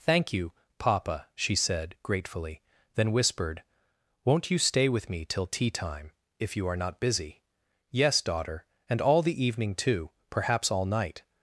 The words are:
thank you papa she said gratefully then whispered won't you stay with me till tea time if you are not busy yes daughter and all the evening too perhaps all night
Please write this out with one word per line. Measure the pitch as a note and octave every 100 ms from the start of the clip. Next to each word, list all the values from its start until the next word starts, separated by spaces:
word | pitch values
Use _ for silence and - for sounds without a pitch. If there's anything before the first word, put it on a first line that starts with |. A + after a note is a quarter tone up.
thank | - E3+ -
you | G2 E2+ _ _ _
papa | B2 G2+ - D#2 -
she | - -
said | G2+ - E2+ E2 -
gratefully | - F#2+ - F2+ D#2+ D#2+ _ _ _
then | - A2
whispered | A2+ B2 - E2 E2 _ _ _ _ _ _
won't | B2 D#3+ -
you | F3
stay | - C3 C3+
with | A#2 -
me | F2
till | D#2+ -
tea | F#2 - A#2+
time | - F2+ D2 D2+ _ _ _
if | A2
you | G#2+ F#2
are | F2+
not | F2+ -
busy | B2 F#2 D#2 - _ _ _ _ _
yes | B2 C#3+ -
daughter | - E2 E2 E2 _ _ _
and | A2+
all | C3+ D#3+
the | E3+ -
evening | B2+ A2+ G#2+
too | F#2+ - G2+ D#2 _ _
perhaps | - - A#2+ -
all | F#2+
night | F#2+ A2 F2+ - _ _